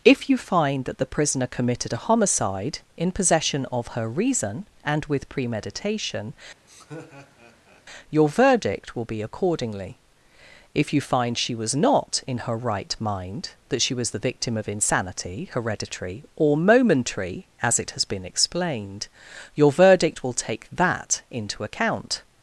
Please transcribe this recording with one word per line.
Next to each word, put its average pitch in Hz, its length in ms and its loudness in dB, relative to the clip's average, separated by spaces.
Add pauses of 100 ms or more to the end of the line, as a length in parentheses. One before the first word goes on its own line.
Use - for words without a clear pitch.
If 277 280 6
you 262 80 4
find 139 480 0
that - 100 -6
the - 160 -2
prisoner 139 340 0
committed - 460 -2
a 117 100 -6
homicide, 131 760 0 (180)
in 180 160 -2
possession 156 580 0
of 123 180 -4
her 113 200 -4
reason 156 560 -2 (180)
and 151 220 -2
with 143 240 -4
premeditation, 117 1040 -6 (1800)
your 151 200 4
verdict 226 680 2
will 117 120 -6
be 110 140 -6
accordingly. 113 760 -4 (800)
If - 180 0
you 143 60 4
find 120 360 0
she - 200 -4
was 110 180 -4
not 196 540 2
in 127 100 -4
her 117 180 -4
right 113 440 -4
mind, 101 500 -6 (200)
that 117 120 0
she - 120 -2
was 120 180 -4
the 110 80 -6
victim 120 360 -2
of 107 120 -4
insanity, 104 840 -4
hereditary 110 720 -6 (120)
or 147 200 4
momentary, 165 880 4 (180)
as 120 160 0
it - 120 -8
has - 120 -4
been 95 200 -6
explained, 104 840 -4 (480)
your 147 160 8
verdict 185 500 6
will 123 120 -4
take - 380 -6
that - 500 0 (100)
into 110 320 -6
account. 143 580 -4 (200)